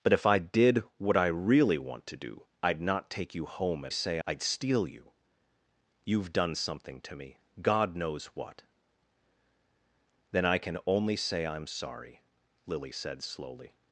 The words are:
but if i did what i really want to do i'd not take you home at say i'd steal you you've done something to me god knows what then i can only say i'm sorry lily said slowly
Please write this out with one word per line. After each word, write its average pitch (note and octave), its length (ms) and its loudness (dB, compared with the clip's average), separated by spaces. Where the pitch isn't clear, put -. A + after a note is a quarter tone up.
but G2+ 100 6
if F#2+ 120 2
i G2+ 140 6
did A#2 440 4
what G2 180 2
i F2+ 120 6
really F#2+ 500 4
want C2 300 -8
to - 100 -12
do B1+ 280 -12
i'd E2+ 180 2
not F#2+ 280 -2
take - 260 -8
you E2 100 -4
home E2 400 -2
at C2 80 -8
say E2+ 360 -4
i'd D#2 160 -4
steal B2+ 440 0
you - 240 -14
you've G2+ 280 0
done F2 220 0
something D2 460 -8
to - 140 -12
me C2+ 240 -14
god G#2+ 360 2
knows D#2+ 300 -4
what - 360 -12
then F#2 140 2
i F2+ 140 4
can E2+ 280 -6
only G#2 300 2
say E2+ 280 -2
i'm D#2 220 -6
sorry B1 560 -12
lily C#2 240 -6
said C2+ 320 -8
slowly A#2+ 520 -12